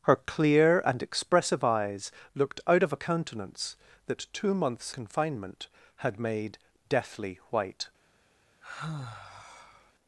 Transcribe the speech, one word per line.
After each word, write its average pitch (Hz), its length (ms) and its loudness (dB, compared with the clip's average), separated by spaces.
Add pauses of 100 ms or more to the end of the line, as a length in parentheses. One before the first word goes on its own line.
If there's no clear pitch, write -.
Her 139 100 8
clear 156 640 4
and 127 240 0
expressive - 600 0
eyes 104 480 0 (220)
looked - 320 -2
out 175 160 6
of 147 100 0
a 139 60 -4
countenance - 760 -6 (320)
that - 260 -6
two 196 220 0
months 139 400 -2
confinement 127 800 -6 (300)
had 117 220 -4
made 110 380 -4 (320)
deathly 101 500 -2 (100)
white. 101 380 -2 (2250)